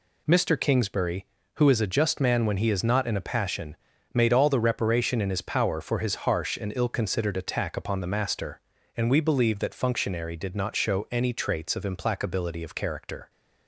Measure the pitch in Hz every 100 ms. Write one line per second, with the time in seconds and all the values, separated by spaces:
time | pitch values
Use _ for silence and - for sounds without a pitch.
0 | _ _ - 175 - 156 - 131 107 101
1 | 87 90 - _ _ - 143 110 104 -
2 | 156 - 131 120 110 98 113 98 113 127
3 | 123 104 - 117 98 - 78 - _ _
4 | _ 123 117 120 143 131 113 - 110 120
5 | 117 123 98 95 - 135 107 80 - 104
6 | 107 - - 95 80 - 104 127 123 -
7 | 107 - 104 92 - - 92 - - 98
8 | 90 104 101 - 76 - _ _ _ -
9 | 117 143 156 139 117 101 101 - 127 123
10 | 107 87 82 82 95 98 101 - - 95
11 | - 120 123 117 - 82 80 104 98 92
12 | 117 98 95 92 87 85 82 - 90 76
13 | - 73 - _ _ _